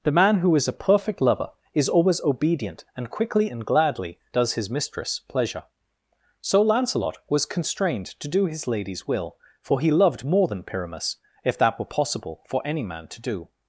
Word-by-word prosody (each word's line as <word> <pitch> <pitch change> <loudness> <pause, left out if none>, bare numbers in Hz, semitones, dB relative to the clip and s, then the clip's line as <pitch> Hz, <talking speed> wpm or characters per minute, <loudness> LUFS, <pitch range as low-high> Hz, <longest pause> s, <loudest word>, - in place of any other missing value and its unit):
The 150 - +2
man 190 +6 +6
who 175 -2 +4
is 145 -3 +3
a - - -1
perfect 200 -1 +2
lover 130 -2 +3 0.3
is 145 -3 +3
always 175 0 +4
obedient 150 +3 -1
and 125 -2 -7
quickly 215 -1 +1
and 115 -1 -8
gladly 105 - +1 0.2
does 120 -1 +2
his 110 -4 -4
mistress' 140 +4 -3
pleasure. - - -3 0.8
So 195 - +4
Lancelot 240 +4 +1
was 150 0 +3
constrained 165 - -2
to - - -7
do 190 +5 +2
his 155 -3 -7
Lady's 100 -6 -4
will, - - -3 0.3
for 140 - 0
he 160 +3 +3
loved 160 -6 +4
more 185 +5 +3
than 95 - -7
Pyramus, 85 -4 -5 0.3
if - - 0
that - - +3
were - - -5
possible 80 - -3
for 130 - -1
any 150 0 -2
man 80 -6 -9
to - - -13
do. 105 -9 -6
150 Hz, 185 wpm, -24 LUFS, 115-185 Hz, 0.8 s, man